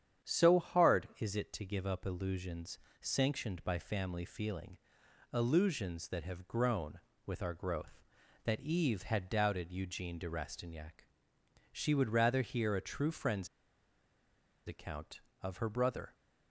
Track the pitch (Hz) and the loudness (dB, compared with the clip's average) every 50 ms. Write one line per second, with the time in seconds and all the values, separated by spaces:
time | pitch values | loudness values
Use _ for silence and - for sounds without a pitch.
0 | _ _ _ _ _ - - - 170 170 180 180 - - - 180 175 147 110 92 | _ _ _ _ _ -6 2 6 8 8 8 8 4 2 4 8 8 8 8 6
1 | - - - - 120 104 95 104 101 _ - - 101 92 101 98 92 95 95 90 | 2 -4 -6 -4 -4 -2 -2 -2 -4 _ -8 -10 -6 -4 -4 -2 0 -2 -2 -2
2 | - 98 92 87 95 95 95 92 92 92 85 85 85 - - - - - _ _ | -2 -4 -2 -2 0 0 0 -2 -2 -4 -4 -6 -6 -8 -12 -14 -16 -20 _ _
3 | - - - - 135 139 139 - - 110 92 87 - 92 90 85 - - 107 98 | -8 -4 0 2 2 2 0 -2 -4 -4 -6 -4 -2 -2 -2 -2 -2 -4 -4 -2
4 | 95 92 87 87 85 - - - 104 110 98 80 85 - - - _ _ _ _ | -2 -2 -2 -4 -6 -6 -6 -4 -4 -2 -2 -4 -8 -12 -16 -20 _ _ _ _
5 | _ - - _ - _ - 120 120 120 143 175 202 202 151 - 101 90 85 82 | _ -20 -20 _ -16 _ -2 0 2 4 4 4 4 2 0 -2 -4 -4 -4 -6
6 | - - - 87 78 92 90 87 90 - - 117 123 123 117 92 78 76 - - | -6 -6 -6 -6 -6 -6 -8 -8 -10 -6 -2 0 2 2 2 0 -2 -6 -8 -14
7 | _ _ _ _ _ - 92 - - 87 85 80 - 92 85 78 - - - - | _ _ _ _ _ -8 -6 -4 -4 -4 -4 -4 -2 -2 -2 -2 -4 -8 -14 -20
8 | _ _ _ - - - - - _ 113 110 - - 147 165 180 170 135 110 90 | _ _ _ -20 -20 -20 -20 -6 _ -2 -2 -2 -2 -2 0 2 2 2 2 0
9 | - - 113 104 92 92 110 107 104 107 95 92 85 85 90 92 95 90 - - | -2 -2 -2 -2 -2 0 0 2 2 2 2 0 -4 -4 -4 -4 -4 -4 -4 -6
10 | 92 87 87 82 90 82 80 80 76 - - - - 85 82 78 78 78 - - | -6 -6 -6 -4 -4 -4 -4 -4 -4 -6 -8 -12 -10 -10 -10 -10 -12 -12 -16 -18
11 | _ _ _ _ _ _ _ _ _ _ _ - _ _ - - - 151 151 139 | _ _ _ _ _ _ _ _ _ _ _ -20 _ _ -10 -4 0 2 4 4
12 | 131 113 110 117 117 120 120 131 123 - - 120 113 107 101 95 - - - - | 2 4 4 6 6 6 4 2 -2 0 0 0 2 2 2 0 0 -4 -4 0
13 | 143 156 160 - - 131 107 101 107 - _ _ _ _ _ _ _ _ _ _ | 0 0 0 0 -2 0 0 0 -4 -8 _ _ _ _ _ _ _ _ _ _
14 | _ _ _ _ _ _ _ _ _ _ _ _ _ 87 85 - - - 78 73 | _ _ _ _ _ _ _ _ _ _ _ _ _ -12 -12 -10 -8 -6 -6 -6
15 | 76 _ - - - _ _ _ - 92 92 - 113 110 104 123 123 127 - 160 | -8 _ -16 -20 -20 _ _ _ -8 -6 -4 -2 -4 -2 0 2 0 0 0 -4
16 | - - _ _ _ _ _ _ _ _ | -10 -10 _ _ _ _ _ _ _ _